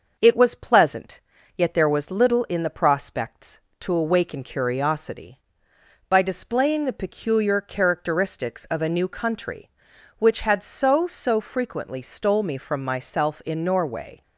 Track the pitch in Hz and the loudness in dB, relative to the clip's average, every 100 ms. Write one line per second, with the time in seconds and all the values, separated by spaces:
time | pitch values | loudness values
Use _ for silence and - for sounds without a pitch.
0 | _ _ 233 233 247 - - 220 156 - | _ _ 4 6 2 2 4 6 6 0
1 | - - _ _ _ - 170 170 156 147 | -10 -20 _ _ _ -4 0 2 2 2
2 | - 196 240 240 - 170 165 - 156 139 | -2 0 2 2 0 -2 -4 2 2 2
3 | - - 113 _ - - _ _ - 170 | -2 -6 -6 _ -12 -12 _ _ -2 -2
4 | 156 180 175 139 127 143 123 127 143 151 | 2 2 0 -6 -8 -4 -2 0 -2 -2
5 | - - 87 131 _ _ _ _ _ _ | -6 -12 -16 -20 _ _ _ _ _ _
6 | _ 190 185 185 - 240 285 302 285 208 | _ 2 2 -4 -4 0 0 0 -4 -6
7 | 185 - 226 220 208 202 - - 180 175 | -10 -8 -2 0 2 -2 -2 0 0 0
8 | - 165 196 - 120 - - 160 160 170 | -2 -2 -2 -2 -6 -8 -6 -4 0 0
9 | 180 - 233 220 - - - _ _ - | -2 -4 -4 -4 -8 -12 -16 _ _ -20
10 | - _ 226 220 214 208 - - 262 294 | -20 _ 2 2 0 0 -2 0 2 2
11 | 349 - 254 220 - 254 247 151 - 131 | 0 -2 0 -2 -2 -6 -4 -6 -8 -8
12 | - - 208 208 196 135 - 143 135 127 | -8 -2 0 0 0 -6 -4 -4 -2 -4
13 | - 170 151 147 - 160 175 185 156 104 | -2 0 -2 -2 -6 -4 0 0 -2 -6
14 | - - _ | -10 -18 _